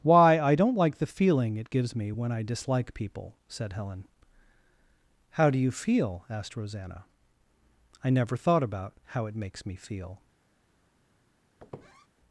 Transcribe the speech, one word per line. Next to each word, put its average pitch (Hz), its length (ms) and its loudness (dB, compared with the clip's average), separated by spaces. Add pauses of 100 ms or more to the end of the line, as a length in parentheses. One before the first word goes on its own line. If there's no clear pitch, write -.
"Why, 165 360 8
I 147 160 4
don't 220 220 2
like 165 200 2
the - 80 -2
feeling 131 520 2
it 110 120 -10
gives 123 260 -2
me 107 160 -4
when 120 220 -4
I 113 100 -4
dislike 120 520 -4
people," 98 420 -10 (140)
said 104 240 -10
Helen. 95 340 -10 (1200)
"How 156 180 4
do 131 80 0
you 131 140 0
feel?" 123 580 -2
asked 107 260 -10
Rosanna. 101 480 -12 (1000)
"I 131 60 -2
never 127 300 2
thought 170 260 2
about 101 300 -8 (140)
how 117 180 -4
it 107 100 -12
makes 101 300 -10
me 95 100 -8
feel." 92 460 -12 (2000)